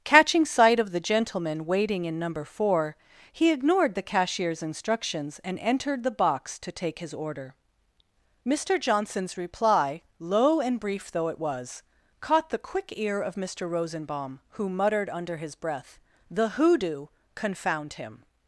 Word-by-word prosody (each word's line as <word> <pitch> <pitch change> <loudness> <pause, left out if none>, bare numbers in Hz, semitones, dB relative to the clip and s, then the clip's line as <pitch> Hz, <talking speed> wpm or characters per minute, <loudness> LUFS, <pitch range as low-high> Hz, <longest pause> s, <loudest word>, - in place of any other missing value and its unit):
Catching 310 +3 +9
sight 235 -5 +7
of 215 -4 +1
the 175 - -1
gentleman 175 -5 -1
waiting 190 +1 0
in 165 -1 -4
number 165 -2 -4
four, 160 -4 0 0.4
he 325 +1 +4
ignored 315 - +3
the 195 - -3
cashier's 180 -4 0
instructions 160 -3 -3
and 185 0 -6
entered 265 +2 0
the 260 - +1
box 230 - 0
to 180 - -9
take 165 -3 -6
his 170 -3 -10
order. 150 -4 -8 0.9
Mister 305 +8 +1
Johnson's 210 - -1
reply, 175 -5 +2 0.2
low 225 - +4
and 245 -2 0
brief 200 -2 -5
though 165 -2 -1
it 160 - -7
was, 130 -5 -6 0.4
caught 320 0 +3
the - - -3
quick 390 -6 -6
ear 205 -2 -1
of 200 0 -5
Mister 185 -1 -5
Rosenbaum, 155 -5 -5
who 205 -3 -4
muttered 200 +2 +1
under 170 0 -6
his 155 -3 -10
breath, 160 -2 -7 0.3
"The 225 +1 +1
hoodoo! 205 - +3 0.3
confound 175 -7 -3
him!" 110 - -13
190 Hz, 155 wpm, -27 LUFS, 160-230 Hz, 0.9 s, Catching